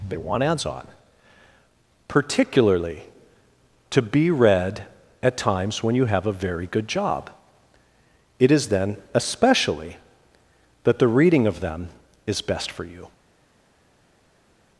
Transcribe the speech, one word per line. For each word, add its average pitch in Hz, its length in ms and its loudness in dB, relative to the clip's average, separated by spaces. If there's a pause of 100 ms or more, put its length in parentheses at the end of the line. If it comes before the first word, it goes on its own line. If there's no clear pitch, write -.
They 90 100 -8
(want 90 260 -2
"ads") 156 220 -2
on, 65 220 -8 (1200)
particularly, 98 960 2 (880)
to 135 100 4
be 147 300 0
read 101 520 2 (400)
at 127 140 0
times 101 460 -2
when 113 120 0
you 131 100 2
have 98 200 -2
a 107 80 -2
very 92 340 -6
good 110 200 -4
job. 175 420 -4 (1080)
It 127 120 6
is 139 160 2
then 101 300 -2 (160)
especially 92 840 0 (840)
that 120 160 0
the 127 80 4
reading 135 400 4
of 90 120 -2
them 82 300 -8 (360)
is 104 160 -4
best - 300 -6
for - 120 -12
you. 87 240 -16 (1700)